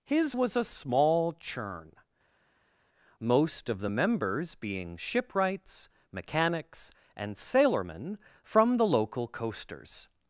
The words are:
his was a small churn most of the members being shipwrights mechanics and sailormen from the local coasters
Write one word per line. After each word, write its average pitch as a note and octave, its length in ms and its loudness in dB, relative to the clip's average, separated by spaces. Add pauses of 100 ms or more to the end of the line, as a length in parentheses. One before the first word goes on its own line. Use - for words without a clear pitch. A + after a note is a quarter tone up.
his D4+ 320 0
was B3 220 0
a A#3+ 100 2
small D#3 680 2
churn F2+ 600 -10 (1300)
most B2 500 2
of G#2+ 100 -2
the G2+ 100 -2
members C3+ 680 0
being F#2 420 -8
shipwrights - 880 -4 (240)
mechanics D#3+ 800 -4 (240)
and G#2 200 -6
sailormen D#3 840 0 (260)
from A#3 340 4
the A3+ 80 4
local A#2+ 420 2
coasters - 840 -10 (200)